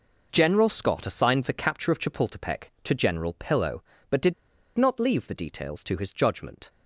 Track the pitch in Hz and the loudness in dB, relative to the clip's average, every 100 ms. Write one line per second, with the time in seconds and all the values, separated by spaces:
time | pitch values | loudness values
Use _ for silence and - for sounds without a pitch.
0 | _ _ _ - 160 202 220 - - 78 | _ _ _ 2 4 4 2 2 0 -2
1 | 101 - 120 135 131 - - - - 156 | -2 2 4 2 0 -2 -2 -2 -2 0
2 | 156 - 123 - - 78 - _ - 131 | -2 -2 -4 -2 -6 -6 -8 _ -4 0
3 | 107 82 82 - - 143 80 - _ _ | 2 0 -4 -6 0 0 0 -4 _ _
4 | _ 135 - - _ _ _ - 262 - | _ 2 2 0 _ _ _ 2 2 2
5 | 247 175 - - 80 - 69 76 - 90 | 0 0 -2 -8 -8 -6 -8 -8 -4 -4
6 | 98 - 123 - 64 - - _ | -4 0 0 0 -14 -14 -18 _